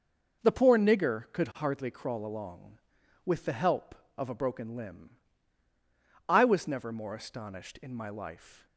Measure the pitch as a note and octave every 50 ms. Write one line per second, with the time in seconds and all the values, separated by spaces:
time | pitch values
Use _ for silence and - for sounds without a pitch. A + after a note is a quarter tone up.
0 | _ _ _ _ _ _ _ _ - A3+ A3 - B3 C4 A#3+ A3+ G3+ G#3 A3+ G3
1 | F3 C3+ A2 A2 A#2+ _ - - E3+ A2+ - - D#3+ C#3+ C#3 - C3+ B2 - -
2 | - C3+ A#2+ A2 G#2 G#2+ G#2+ G#2+ G#2 F2+ F2 F2+ G2 G2+ G#2 _ _ _ _ _
3 | _ _ _ _ _ F3+ F3 - - - C3 A2+ E3 F#3 D3+ A#2 - _ - -
4 | _ _ _ - C3+ A#2+ A#2+ G#2+ C#3 B2+ A#2+ - A#2 A2+ A#2 B2 A2+ G2 E2+ F2
5 | E2+ - - _ _ _ _ _ _ _ _ _ _ _ _ _ _ _ _ _
6 | _ _ _ _ _ - E3+ G3+ B3 B3+ G#3 E3+ - D#3+ C#3 B2+ - A#2 A2+ A2+
7 | G#2+ G2+ G#2 G#2+ - - - B2+ G#2+ G#2 G2 F2+ - - - - - C3 B2 A#2
8 | A2 G#2 G#2 G#2+ F#2+ E2 E2 F2+ - - - - _ _ _